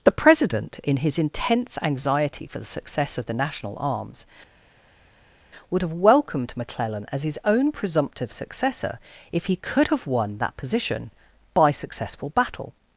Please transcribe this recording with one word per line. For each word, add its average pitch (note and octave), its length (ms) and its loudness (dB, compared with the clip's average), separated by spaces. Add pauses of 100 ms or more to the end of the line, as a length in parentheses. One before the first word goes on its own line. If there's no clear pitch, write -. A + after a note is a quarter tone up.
The G3 80 6
President, F#3+ 720 2
in C#3 140 0
his C#3+ 220 0
intense A#3 640 0
anxiety C#3+ 640 -2
for - 100 -12
the A2 160 -4
success - 460 0
of A#2 80 -6
the A2+ 80 -4
national A#2+ 420 -4
arms, A2+ 480 -6 (1500)
would F3+ 100 0
have E3 120 -4
welcomed F3+ 640 4
McClellan A2+ 560 -6
as C#3 120 -2
his D3+ 200 0
own B3+ 280 2
presumptive D3+ 600 -2
successor - 680 0 (320)
if - 140 -2
he F#3 100 2
could - 320 0
have D4 180 0
won G#2+ 320 0
that - 180 -4
position A#2+ 540 -4 (420)
by D3+ 200 6
successful - 580 -2
battle. - 460 -4 (220)